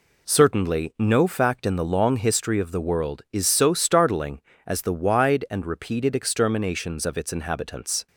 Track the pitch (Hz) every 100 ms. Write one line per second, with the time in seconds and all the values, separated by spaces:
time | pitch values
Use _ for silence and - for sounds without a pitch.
0 | _ _ - - 147 104 87 80 80 -
1 | 110 117 180 - 123 123 101 90 82 92
2 | 113 131 113 - - 107 87 90 82 85
3 | 76 71 - 104 92 - 139 175 - 170
4 | 165 87 73 69 _ _ - 95 - 85
5 | 92 113 135 139 - 101 85 80 - 113
6 | 135 131 - - 110 110 98 85 87 80
7 | 85 80 - 85 78 76 87 65 - -
8 | -